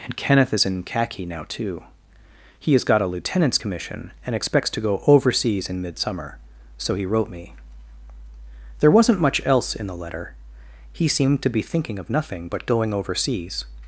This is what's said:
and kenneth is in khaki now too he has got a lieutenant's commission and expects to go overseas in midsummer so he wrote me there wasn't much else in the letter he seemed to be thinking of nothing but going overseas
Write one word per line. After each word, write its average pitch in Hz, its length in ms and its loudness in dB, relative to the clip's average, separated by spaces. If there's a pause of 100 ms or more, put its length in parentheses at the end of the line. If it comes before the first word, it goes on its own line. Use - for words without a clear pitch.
and - 120 -10
kenneth 139 380 4
is 104 120 2
in 92 180 -2
khaki 117 420 -4
now 82 220 -8
too 95 360 -6 (760)
he 151 140 2
has 127 100 6
got 107 180 4
a 98 60 0
lieutenant's 110 500 0
commission 90 560 -6 (140)
and 120 100 -4
expects - 360 -2
to 117 100 -4
go 104 260 0
overseas 123 600 4
in 92 120 -4
midsummer 85 580 -6 (380)
so - 180 -2
he 98 100 -2
wrote 107 240 0
me 87 260 -14 (1300)
there 151 100 10
wasn't 214 300 6
much 147 240 2
else 131 300 2
in 101 120 -6
the 92 80 -6
letter 85 400 -8 (640)
he 165 80 2
seemed 139 360 2
to - 60 2
be 110 140 0
thinking 156 340 -4
of 92 120 -10
nothing 98 400 -4
but - 180 -6
going 113 260 2
overseas 95 720 -4 (240)